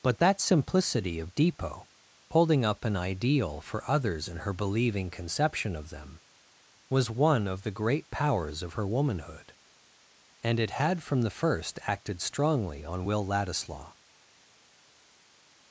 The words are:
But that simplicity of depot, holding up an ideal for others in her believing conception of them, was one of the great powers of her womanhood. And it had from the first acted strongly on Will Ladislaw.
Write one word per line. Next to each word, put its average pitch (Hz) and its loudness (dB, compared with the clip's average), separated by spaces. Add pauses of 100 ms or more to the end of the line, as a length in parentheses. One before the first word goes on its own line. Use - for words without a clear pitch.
But 127 4
that 190 4
simplicity 131 2
of 82 -8
depot, - 0 (440)
holding 156 4
up 107 0
an 107 2
ideal 95 0
for - -6
others 113 0
in 85 -8
her 98 -2
believing 101 0
conception 98 -2
of 76 -10
them, 73 -14 (680)
was 131 2
one 120 2
of 95 -4
the 107 -4
great 113 -2
powers 87 -2
of 87 -8
her 107 -2
womanhood. 110 -2 (880)
And 117 2
it 110 0
had 160 0
from 135 0
the 110 2
first - -2
acted 98 -4
strongly 110 0
on 90 -4
Will 104 0
Ladislaw. 92 -4 (1800)